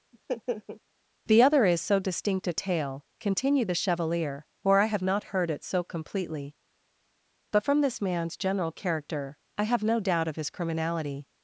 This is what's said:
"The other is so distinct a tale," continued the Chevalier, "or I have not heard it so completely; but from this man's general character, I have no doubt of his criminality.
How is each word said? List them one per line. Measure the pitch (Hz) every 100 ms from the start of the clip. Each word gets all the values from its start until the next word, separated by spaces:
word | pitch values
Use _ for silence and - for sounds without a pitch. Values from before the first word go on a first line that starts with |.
| _ 233 - 233 - 214 - - _ _ _ _ -
"The | 214
other | 262 285 202
is | 170
so | - 196
distinct | 190 - 208 190 -
a |
tale," | - 196 170 143 135 _ _
continued | 202 190 269 285
the | 190
Chevalier, | 175 - 170 160 170 151 139 - _
"or | 196 196
I |
have | 214 202
not | 185 202
heard | - 190 170
it | 147
so | - 185
completely; | 170 165 156 196 175 151 143 _ _ _ _ _ _ _ _ _ _
but | 208
from | - 294
this | 285 -
man's | 190 175 165 -
general | 190 196 165
character, | - 190 160 - 151 139 147 _ -
I |
have | 208 240
no | 214 226
doubt | 190 170 160
of |
his | 151 151
criminality. | - 165 160 160 170 147 139 143 _